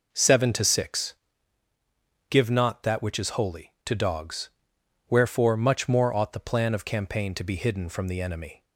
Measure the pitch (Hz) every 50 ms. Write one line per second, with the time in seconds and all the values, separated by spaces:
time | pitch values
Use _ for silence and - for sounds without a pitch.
0 | _ _ _ - - - 135 120 127 123 107 - 107 - - - - - - -
1 | - - - _ _ _ _ _ _ _ _ _ _ _ _ _ _ _ _ _
2 | _ _ _ _ _ _ - 135 123 110 123 123 123 120 - _ - 110 110 110
3 | - 107 - - 98 - - - 110 95 85 82 85 _ _ _ _ - 120 98
4 | 107 95 82 78 80 82 - - - - _ _ _ _ _ _ _ _ _ _
5 | _ _ 120 120 123 110 - - 120 117 113 110 113 131 135 - - - 123 123
6 | 123 123 117 104 107 - - 110 _ - - 117 117 113 110 101 - - - 107
7 | 101 - - 110 101 95 90 - 92 95 98 87 - 120 101 95 90 85 - -
8 | 95 92 92 92 90 90 85 80 80 69 - _ _ _ _